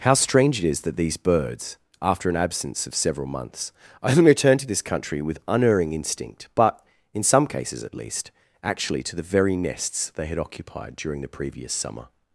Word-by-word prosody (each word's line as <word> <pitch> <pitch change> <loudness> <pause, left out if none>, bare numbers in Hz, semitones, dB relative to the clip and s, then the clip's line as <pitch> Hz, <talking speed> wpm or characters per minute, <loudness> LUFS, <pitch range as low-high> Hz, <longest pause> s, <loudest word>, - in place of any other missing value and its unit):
How 130 +1 +6
strange 135 0 +5
it 85 -4 0
is 70 -3 0
that - - -5
these 80 -2 -1
birds, 80 -7 -1 0.2
after 90 - 0
an 85 - -1
absence 90 +1 -2
of - - -12
several 70 - 0
months, 65 -2 -7 0.3
only 130 +7 +5
return 145 -4 +8
to 135 - -7
this 100 -5 0
country 75 - -4
with 80 +1 -5
unerring 105 -8 +3
instinct, 80 -4 -6
but, - - +4 0.3
in 105 +1 -4
some 135 +5 +6
cases 65 - -6
at - - -12
least, - - -6 0.3
actually 65 - -2
to - - -6
the 85 - -5
very 95 +2 +2
nests 90 -2 -2
they 80 - -7
had 85 +2 -7
occupied 80 - -9
during 75 -3 -6
the 70 - -10
previous 70 -2 -9
summer. - - -4
85 Hz, 190 wpm, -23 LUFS, 75-120 Hz, 0.3 s, return